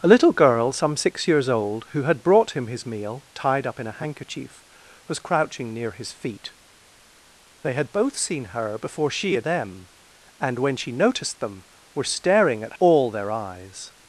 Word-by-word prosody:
A - - +4
little 280 - +9
girl, 120 - +5
some 150 +2 -1
six - - 0
years 150 -6 +4
old, 110 -3 -1
who 145 -2 -2
had 165 -4 +1
brought 210 +6 +6
him 140 -5 -5
his 120 +2 -9
meal 110 +3 -8
tied 135 -1 0
up 125 +1 -7
in 130 - -7
a 110 - -10
handkerchief, 150 -2 -10 0.4
was - - -4
crouching 130 -7 -2
near 115 -1 -5
his 95 - -10
feet. - - -10 1.1
They - - -3
had 150 +3 -3
both 220 +8 0
seen 150 -9 -2
her 110 -2 -6
before 150 -3 -3
she 190 -2 0
had - - -3
them, 100 - -4 0.5
and 130 -3 -2
when 135 0 +1
she 125 - -6
noticed 215 - +1
them, 95 -3 -8 0.3
were - - -2
staring 180 - +3
at - - -13
all 160 -8 +6
their 105 -2 -5
eyes. 95 -3 -9
130 Hz, 185 wpm, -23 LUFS, 110-155 Hz, 1.1 s, little